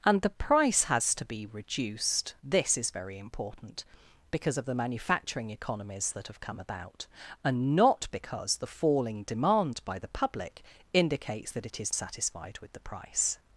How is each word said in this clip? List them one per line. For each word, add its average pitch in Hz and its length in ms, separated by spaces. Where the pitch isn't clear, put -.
And 202 160
the 196 100
price 294 540
has - 300
to - 100
be 107 200
reduced 107 960
(this 160 340
is 120 140
very 95 280
important) - 680
because 156 260
of 131 80
the 131 80
manufacturing 120 760
economies 101 640
that 98 140
have - 120
come - 200
about 92 460
and 131 320
not 226 360
because - 460
the - 100
falling 120 560
demand 151 600
by 95 140
the - 80
public - 560
indicates 147 600
that 110 160
it - 120
is 104 160
satisfied - 640
with - 120
the - 160
price. - 520